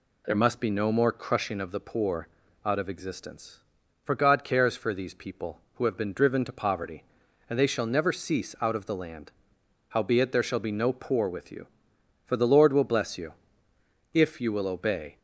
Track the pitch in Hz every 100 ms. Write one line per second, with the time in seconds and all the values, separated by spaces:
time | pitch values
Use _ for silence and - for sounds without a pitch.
0 | _ _ - 107 117 - 117 101 107 113
1 | 117 - - 120 - 101 95 98 - 117
2 | 101 85 - _ _ _ 104 101 92 90
3 | 95 90 78 76 - - _ _ _ _
4 | - 131 143 143 - 127 123 - 117 95
5 | 90 - 98 - 87 - _ - 120 101
6 | 107 92 139 131 123 - 104 90 82 78
7 | _ _ _ _ _ 117 135 - 113 135
8 | 170 - - 131 - - 113 110 95 95
9 | 87 80 73 _ _ _ _ _ _ 113
10 | 101 120 127 123 - 120 110 104 120 127
11 | - 127 101 87 - - - _ _ _
12 | _ _ _ 117 120 143 151 139 123 113
13 | - - 80 - _ _ _ _ _ _
14 | _ 165 156 - 117 104 95 90 110 92
15 | 76 -